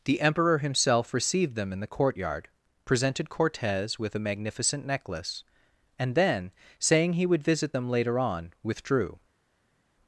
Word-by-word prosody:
The 140 - +1
emperor 165 +2 +4
himself 130 -5 +2
received 135 +3 +1
them 100 -3 -4
in 95 - -7
the 105 - -7
courtyard, 135 +1 -2 0.4
presented 135 +5 +1
Cortez 110 - -1
with 105 -2 -5
a - - -2
magnificent 110 +6 -1
necklace, 135 0 -5 0.6
and 125 -1 -2
then, 100 - +2 0.3
saying 160 +2 +5
he 180 +1 +1
would 175 -4 +2
visit 155 -2 +1
them 125 -2 -3
later 120 0 +1
on, 85 -10 -3
withdrew. 110 0 -2
130 Hz, 145 wpm, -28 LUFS, 110-155 Hz, 0.6 s, saying